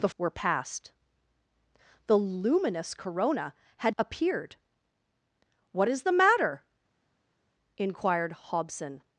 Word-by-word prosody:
The 200 - +3
were 175 -1 -1
past. - - -2 1.2
The 215 -2 +7
luminous 200 - 0
corona 195 - -2 0.2
had 225 -2 +1
appeared! 335 - -2 1.2
"What 195 +2 +2
is 260 +1 -1
the 370 - +2
matter?" 385 +6 +5 1.1
inquired 180 -4 -1
Hobson. 165 -5 -6
200 Hz, 90 wpm, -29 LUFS, 175-260 Hz, 1.2 s, The